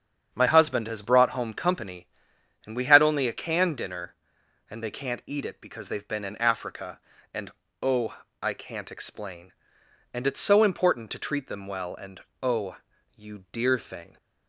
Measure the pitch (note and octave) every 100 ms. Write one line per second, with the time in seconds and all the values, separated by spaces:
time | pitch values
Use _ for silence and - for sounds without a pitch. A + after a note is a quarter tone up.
0 | _ _ _ - B2+ D#3+ D#3 B2 A2+ A2
1 | G#2 B2+ C3 C3 A2+ G#2+ F3 F#3 G2+ F2+
2 | _ _ _ _ _ _ - A2+ B2 D3
3 | D3+ D3+ B2+ - - E3 F#3 B2+ G2 F2+
4 | F2 _ _ _ _ _ _ A2+ A2 -
5 | C3+ A#2+ - C#3+ A2 - G#2 - G2+ G#2+
6 | - G#2+ G2+ G#2 A#2+ A2+ F#2+ - F#2 F2
7 | _ - _ G#2 G2+ _ _ _ C3+ B2+
8 | A2 - - _ G#2+ G#2 - A2 G2 -
9 | - - G#2 F2 F#2 _ _ _ _ _
10 | _ B2 C3 - - G3+ G#3+ - F3+ B2
11 | A2 - - C#3+ C#3 G2+ G2 F#2+ F2+ F2+
12 | G2 F#2+ - _ B2+ A#2 G2 - _ _
13 | _ _ G#2+ G#2 F#2+ A#2 B2 B2+ - F2+
14 | E2+ - _ _